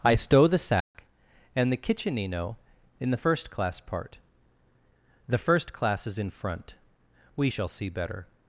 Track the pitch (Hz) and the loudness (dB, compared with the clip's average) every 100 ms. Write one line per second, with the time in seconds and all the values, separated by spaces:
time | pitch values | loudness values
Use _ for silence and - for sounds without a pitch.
0 | 120 117 - 139 160 180 - 95 - - | 4 4 6 6 8 4 2 0 -2 -20
1 | _ _ _ - _ 131 123 127 - 220 | _ _ _ -20 _ 0 0 0 -2 -2
2 | 208 120 95 90 90 113 _ - _ _ | -2 -2 -2 -4 -4 -8 _ -20 _ _
3 | 127 123 160 160 - - 92 - - 90 | -2 0 0 0 -4 -4 -4 -4 -8 -8
4 | - - _ _ _ _ _ _ _ _ | -8 -18 _ _ _ _ _ _ _ _
5 | _ _ - 120 - 170 - - 113 101 | _ _ -4 -2 2 2 0 -2 -2 0
6 | 113 101 101 - 98 85 - - _ _ | -4 -4 -6 -6 -6 -6 -10 -20 _ _
7 | _ _ - - 139 113 92 - 98 90 | _ _ -14 -2 -2 -2 -6 -4 -6 -6
8 | 85 92 87 _ | -8 -8 -14 _